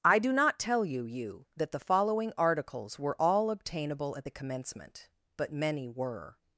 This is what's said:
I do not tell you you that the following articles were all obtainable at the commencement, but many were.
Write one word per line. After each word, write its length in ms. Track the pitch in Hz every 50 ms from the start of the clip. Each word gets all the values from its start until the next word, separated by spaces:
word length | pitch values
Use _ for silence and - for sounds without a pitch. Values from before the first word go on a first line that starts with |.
| -
I 140 | 170 190
do 160 | 220 214 262 262
not 240 | 269 294 302 -
tell 260 | - - 220 240 233 214
you 220 | 165 135 127 120
you 400 | 113 117 127 117 104 92 - 131 _ _
that 140 | 156 156 147
the 100 | - 143
following 540 | - - 185 190 202 214 214 220 220 226 -
articles 640 | - 165 165 165 151 135 - - 123 107 107 -
were 180 | - 143 143 - -
all 300 | 160 170 190 208 220 220
obtainable 680 | 220 202 _ - 170 160 147 147 147 139 147 143 139
at 80 | 143 -
the 80 | 143
commencement, 760 | _ - 139 135 131 127 127 - - - - - _ - - _ _ _ _ _ _
but 160 | - 151 -
many 380 | 151 143 151 156 151 143 131 120
were. 500 | 117 127 131 127 117 98 76 65 - _ _ _ _